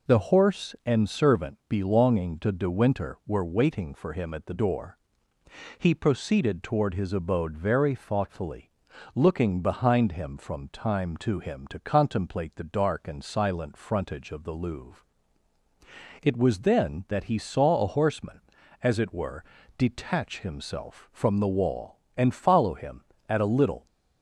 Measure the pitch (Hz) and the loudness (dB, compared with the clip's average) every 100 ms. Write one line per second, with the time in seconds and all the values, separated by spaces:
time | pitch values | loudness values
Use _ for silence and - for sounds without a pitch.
0 | - 117 - 190 202 - - - - 113 | 4 2 6 4 4 2 -12 -8 0 2
1 | 104 - 147 110 90 - _ 107 95 110 | 2 2 4 4 0 -10 _ -2 4 4
2 | 127 110 90 78 110 92 92 90 123 131 | 6 4 0 -2 -4 -2 -2 2 2 2
3 | 71 - - 101 85 92 147 110 80 71 | -4 -10 -4 -2 0 0 0 0 -8 -8
4 | 85 95 82 78 - 90 104 71 - _ | -8 -6 -6 -8 -8 -2 0 -2 -8 _
5 | _ _ _ _ _ - - - 175 156 | _ _ _ _ _ -20 -20 0 0 2
6 | 156 127 - 214 127 87 - 110 101 92 | 2 0 2 2 2 -2 -4 0 0 -2
7 | 95 98 85 90 82 76 95 127 147 127 | -2 -2 0 0 0 -4 0 2 2 -2
8 | - 101 98 - 87 60 _ _ _ - | -4 -2 -2 -6 -8 -10 _ _ _ -20
9 | - - 170 - 113 90 87 82 123 120 | -8 2 2 4 0 2 -2 0 2 4
10 | 113 78 73 71 - 76 71 - 113 101 | 2 -2 -10 -10 -10 -10 -10 -8 -4 -2
11 | 90 78 - 92 - 67 69 - - 151 | -4 -4 -4 -4 -6 -12 -12 -14 0 2
12 | 147 - 90 92 82 - 82 104 98 82 | 2 0 -4 -6 -8 -10 -8 -2 -2 -2
13 | - 73 - 107 101 87 78 - - 104 | -8 -12 -6 -2 -2 -2 -8 -14 -4 -2
14 | 92 87 - 78 82 80 87 73 64 - | -2 -8 -10 -12 -8 -6 -6 -8 -12 -20
15 | _ _ _ _ _ _ _ _ - - | _ _ _ _ _ _ _ _ -20 -20
16 | - - 151 120 123 101 196 233 82 78 | -20 -2 -2 4 2 4 2 2 2 -6
17 | - 101 - 110 - - 143 160 104 143 | -6 -6 -2 -4 -2 2 2 2 0 0
18 | 156 - - - _ _ _ _ 123 110 | 0 -2 -16 -18 _ _ _ _ -2 0
19 | 107 85 71 64 - - - - 127 - | -2 -4 -6 -8 -18 -20 -20 -2 -2 -2
20 | - 170 - - 95 71 - 90 - - | -4 -4 -4 -8 -8 -8 -8 -10 -10 -18
21 | - - 113 101 104 95 87 62 - _ | -20 -2 0 2 0 2 0 -2 -12 _
22 | _ - 123 - - 185 107 - - 64 | _ 0 0 2 4 4 4 -4 -10 -14
23 | _ _ - 110 104 127 131 65 _ _ | _ _ -4 0 2 4 2 0 _ _
24 | _ _ | _ _